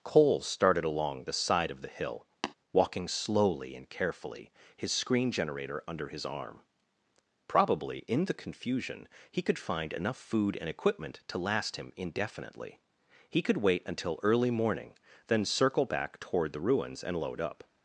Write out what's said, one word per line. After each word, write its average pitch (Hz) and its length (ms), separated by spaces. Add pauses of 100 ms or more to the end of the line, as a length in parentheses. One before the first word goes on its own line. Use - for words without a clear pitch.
Cole 143 380
started 87 420
along 76 420
the - 100
side 85 360
of 67 120
the 65 60
hill, - 380 (460)
walking 90 360
slowly 82 680
and 65 120
carefully, 62 640 (240)
his - 160
screen 123 380
generator 71 560
under 78 220
his 76 180
arm. 65 360 (840)
Probably 73 600
in 143 160
the - 100
confusion - 720 (220)
he 185 120
could 180 160
find 80 360
enough 101 240
food 104 420
and 82 80
equipment - 600
to - 100
last 101 380
him 65 200
indefinitely. 85 840 (500)
He 139 120
could 196 160
wait 95 280
until 87 360
early 120 280
morning, 113 480 (300)
then 107 180
circle 135 400
back 71 320
toward 80 340
the 76 80
ruins 73 440
and 90 120
load 71 240
up. - 240 (200)